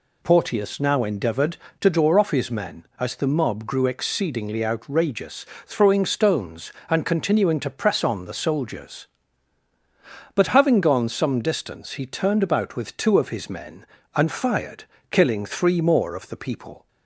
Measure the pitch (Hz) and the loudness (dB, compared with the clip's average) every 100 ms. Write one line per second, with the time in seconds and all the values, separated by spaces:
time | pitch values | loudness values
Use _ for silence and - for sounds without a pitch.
0 | _ _ - 175 170 113 104 - 143 143 | _ _ 4 4 4 -4 -4 -4 0 0
1 | 107 101 117 110 156 - - _ 196 165 | 0 -2 -2 0 -2 -4 -20 _ 2 4
2 | 156 185 196 139 - 110 90 82 _ - | 4 4 2 0 -2 -6 -6 -14 _ -8
3 | 127 - 135 156 147 104 110 131 127 127 | -6 -2 0 2 0 -2 -4 0 -2 -2
4 | - - 185 120 104 110 110 113 - 147 | -6 -4 -4 -4 -4 -2 -2 -4 -2 -2
5 | 165 110 78 - - - - - 202 202 | 0 -4 -12 -14 -18 -20 -16 4 4 4
6 | 190 - 208 156 85 82 - - - 165 | 0 2 2 2 -2 -12 -16 -18 -2 -2
7 | - 170 - 214 185 156 135 - 208 - | 2 -2 2 2 4 2 -4 0 0 2
8 | 151 104 90 - 165 156 123 73 67 - | 0 -2 -6 -4 -2 -2 -4 -8 -12 -18
9 | - _ _ _ _ _ _ _ _ _ | -20 _ _ _ _ _ _ _ _ _
10 | - - - - 185 262 285 226 165 131 | -20 -20 -4 0 6 6 6 4 4 2
11 | 113 - 151 127 120 147 - - - - | 0 0 0 0 -2 -6 -10 -14 -12 -10
12 | 131 - 196 214 190 131 101 - 110 - | -10 -2 0 0 0 0 -2 -6 -8 -4
13 | 220 196 123 107 - 92 69 95 - _ | 2 2 2 -6 -8 -10 -10 -18 -20 _
14 | _ - 160 - 254 180 76 - - _ | _ 0 0 0 -2 -2 -4 -14 -20 _
15 | _ - 151 104 104 - 175 175 165 151 | _ 2 4 2 -6 0 0 2 2 2
16 | 85 87 - - - 117 - - _ _ | 0 -8 -10 -10 -8 -8 -10 -18 _ _